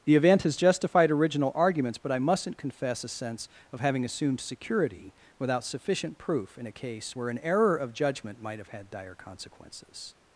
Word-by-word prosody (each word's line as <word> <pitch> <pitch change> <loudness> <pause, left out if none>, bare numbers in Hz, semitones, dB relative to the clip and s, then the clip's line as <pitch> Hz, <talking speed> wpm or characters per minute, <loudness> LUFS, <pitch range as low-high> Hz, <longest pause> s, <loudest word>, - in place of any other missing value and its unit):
The 150 - +7
event 180 +6 +7
has 160 -6 0
justified 180 -2 +5
original 150 -3 +2
arguments, 155 - +2
but 140 - -5
I 130 - 0
mustn't 180 +8 0
confess 130 -5 -5
a - - -9
sense 115 -2 -8 0.2
of - - -12
having 135 -3 0
assumed 130 +1 -2
security - - -4 0.2
without 130 -2 -2
sufficient 170 +4 -4
proof 140 - -4
in 120 - -11
a 110 - -12
case 115 +1 -10
where 120 -1 -5
an 120 0 -5
error 185 +4 +3
of 135 -6 -6
judgment 135 -6 -3
might 110 -1 -9
have 105 - -17
had 100 -1 -15
dire 95 -1 -13
consequences. - - -15
135 Hz, 185 wpm, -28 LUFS, 120-160 Hz, 0.2 s, The